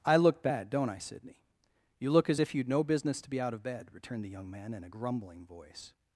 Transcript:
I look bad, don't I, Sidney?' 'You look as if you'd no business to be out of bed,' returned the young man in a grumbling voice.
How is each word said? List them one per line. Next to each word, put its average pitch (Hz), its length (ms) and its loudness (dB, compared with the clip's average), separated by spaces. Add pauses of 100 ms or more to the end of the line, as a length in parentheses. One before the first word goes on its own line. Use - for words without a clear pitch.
I 156 140 6
look 170 240 6
bad, 113 280 -2
don't 135 200 0
I, 95 80 -8
Sidney?' - 460 -14 (560)
'You 131 100 -2
look 160 180 8
as 151 140 2
if 156 160 2
you'd 127 140 0
no 147 160 2
business 147 360 0
to - 80 -20
be 135 120 -4
out 123 120 -2
of 107 100 -10
bed,' 120 280 -8
returned 107 320 -8
the 98 60 -8
young 98 200 -10
man 101 240 -10
in 92 120 -10
a 87 40 -16
grumbling 98 600 -6
voice. 85 480 -18 (200)